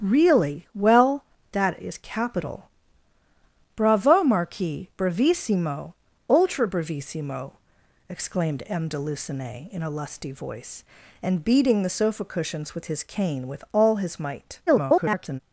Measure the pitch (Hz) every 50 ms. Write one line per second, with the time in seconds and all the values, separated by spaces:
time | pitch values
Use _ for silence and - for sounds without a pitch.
0 | 214 190 220 285 330 359 311 226 156 147 143 156 - _ _ 202 202 214 233 240
1 | 254 269 277 285 _ _ _ _ _ _ - 196 196 185 - - 180 180 180 -
2 | - - - 220 233 240 - 185 - 135 - - - _ _ _ _ _ _ _
3 | _ _ _ _ _ _ _ _ _ _ _ _ _ _ _ - 214 220 220 208
4 | 196 269 320 392 370 277 220 175 170 - - - 185 165 147 165 180 _ _ -
5 | 190 185 170 180 254 320 349 - - - 208 180 170 156 139 147 147 160 - _
6 | _ _ _ _ _ - - 330 381 349 - - 247 185 196 175 160 151 160 143
7 | 139 - - 156 147 139 135 131 131 135 _ _ _ _ _ _ _ _ _ _
8 | _ _ 180 - - - - 185 170 160 147 131 - - 202 170 160 156 151 143
9 | 143 151 147 143 - - 143 135 131 120 117 117 147 196 - 170 160 160 147 151
10 | 147 - - - - 139 135 - 135 135 113 113 - - - - _ _ - -
11 | - - _ _ - 175 185 170 151 220 240 277 262 269 226 208 185 180 - -
12 | 214 220 214 - 190 - - 175 156 - - 151 151 - - 170 - - 156 147
13 | - - - - 196 170 143 131 127 127 139 - - _ - 208 220 220 220 202
14 | 196 165 - - 156 139 139 - _ _ - - _ 349 302 208 139 135 311 370
15 | 262 220 214 - - - 143 131 _ _